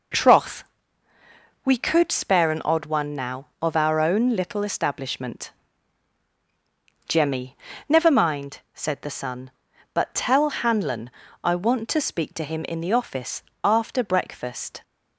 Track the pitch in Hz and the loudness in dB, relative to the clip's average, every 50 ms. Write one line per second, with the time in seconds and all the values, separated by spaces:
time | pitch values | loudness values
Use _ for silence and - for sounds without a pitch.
0 | _ _ - - - 262 214 151 - - - - - _ _ _ _ _ _ _ | _ _ -6 2 8 8 8 8 6 -2 -14 -16 -18 _ _ _ _ _ _ _
1 | _ _ _ _ _ - - - _ _ _ _ _ 262 262 240 - - - 339 | _ _ _ _ _ -20 -20 -20 _ _ _ _ _ 0 0 0 0 2 4 4
2 | 349 - - - - - 196 180 165 160 156 156 - - 165 160 156 151 156 151 | 4 4 0 -6 0 2 4 4 4 2 0 0 0 0 0 0 0 -2 -2 -2
3 | 147 147 147 143 127 123 127 131 143 _ _ _ - 165 147 160 151 156 156 156 | -2 -2 -4 -4 -6 -6 -6 -8 -12 _ _ _ -4 0 2 2 2 2 2 2
4 | 156 160 185 214 240 254 240 185 175 _ - 208 202 202 - - - 147 - - | 2 2 2 2 2 2 2 0 -2 _ -2 -4 -4 -4 -2 -2 -2 -2 -2 -4
5 | 135 127 - - 127 123 - - - - _ _ _ _ _ _ _ _ _ _ | -8 -8 -6 -6 -6 -8 -8 -10 -14 -16 _ _ _ _ _ _ _ _ _ _
6 | _ _ _ _ _ _ _ _ _ _ _ _ _ _ _ _ _ _ _ _ | _ _ _ _ _ _ _ _ _ _ _ _ _ _ _ _ _ _ _ _
7 | _ - - 165 147 143 135 127 127 131 _ _ - - - - - - 294 320 | _ -2 0 2 2 2 0 -4 -6 -10 _ _ -20 -18 -18 -18 -2 2 2 4
8 | 311 330 294 233 180 160 147 143 139 139 - - _ _ _ - - 165 143 - | 6 6 4 4 4 2 0 -4 -8 -12 -14 -16 _ _ _ -6 -4 -4 -4 -4
9 | - 147 - - - 127 127 127 131 131 _ _ _ _ _ _ _ _ _ 175 | -6 -10 -8 -6 -8 -8 -8 -8 -12 -16 _ _ _ _ _ _ _ _ _ -2
10 | - - _ - - - 254 285 302 294 - - - 233 226 214 185 143 123 110 | -2 -2 _ -6 0 2 2 2 2 0 -2 -2 0 0 0 0 0 -2 -4 -6
11 | 113 120 _ - - - - _ - 175 175 180 180 226 254 240 220 - - - | -8 -12 _ -20 -20 -20 -20 _ -2 -2 -2 0 0 0 0 0 -2 -2 -2 -2
12 | - - - - 156 - _ - 156 143 160 160 - - 165 165 165 180 214 247 | -2 -2 -4 -4 -6 -4 _ -8 -6 -4 -4 -6 -4 -4 -6 -4 -2 0 0 0
13 | 226 - - 131 123 - - - _ _ _ _ - 196 214 226 220 - - 262 | 0 -2 -8 -8 -8 -8 -12 -14 _ _ _ _ 0 2 2 2 0 -2 -4 -4
14 | 226 _ 185 180 - - - - - 123 120 - - - - - _ _ _ _ | -2 _ 0 0 0 -4 -10 -8 -8 -8 -8 -8 -14 -12 -14 -18 _ _ _ _
15 | _ _ _ | _ _ _